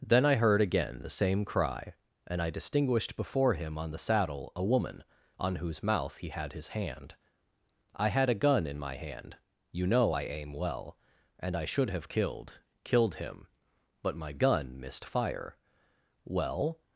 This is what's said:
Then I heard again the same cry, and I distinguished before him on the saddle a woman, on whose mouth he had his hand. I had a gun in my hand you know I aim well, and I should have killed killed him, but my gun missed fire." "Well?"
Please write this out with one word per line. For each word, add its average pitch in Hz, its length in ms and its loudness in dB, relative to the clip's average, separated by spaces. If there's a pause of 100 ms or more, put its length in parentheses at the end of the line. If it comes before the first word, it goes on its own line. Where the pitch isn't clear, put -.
Then 123 240 6
I 143 100 6
heard 107 260 6
again 87 420 2
the - 60 -6
same 98 360 2
cry, - 480 0 (320)
and 87 160 -2
I 82 80 2
distinguished 123 640 0
before 131 380 2
him 78 240 -2
on 80 140 -4
the 78 80 -6
saddle 76 580 0
a 92 80 -2
woman, 92 400 0 (340)
on 92 180 0
whose 82 280 -4
mouth 92 340 0
he 85 120 -8
had 76 240 -6
his 76 140 -8
hand. - 480 -6 (760)
I 104 140 0
had 131 220 2
a 120 40 2
gun 107 320 2
in 71 120 -6
my 69 180 -6
hand - 400 -10 (360)
you 90 140 0
know 107 260 4
I 73 120 0
aim 73 320 -8
well, 71 420 -6 (420)
and 90 160 -4
I 80 120 -2
should 131 240 0
have 87 180 -4
killed 65 520 -4 (240)
killed 117 320 2
him, - 320 -10 (540)
but 85 140 -2
my 78 160 -8
gun 71 480 0
missed 65 240 -8
fire." 62 540 -4 (640)
"Well?" 90 560 -2 (160)